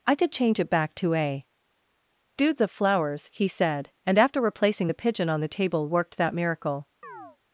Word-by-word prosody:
"I 275 - +5
could 345 +4 0
change 230 -4 +2
it 175 - -1
back 155 -3 +1
to 175 -4 0
a 140 -4 -2 0.9
dudes 285 -2 +2
of 205 - +1
flowers," 165 -8 0
he 200 -3 0
said, 155 -6 -1
and 190 +2 +3
after 270 +5 +5
replacing 205 -4 +1
the 165 - -1
pigeon 210 -6 -1
on 155 -1 0
the 155 - -2
table 170 -4 -1
worked 175 +1 -2
that 170 -1 0
miracle. 160 -4 -3
175 Hz, 185 wpm, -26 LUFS, 155-210 Hz, 0.9 s, I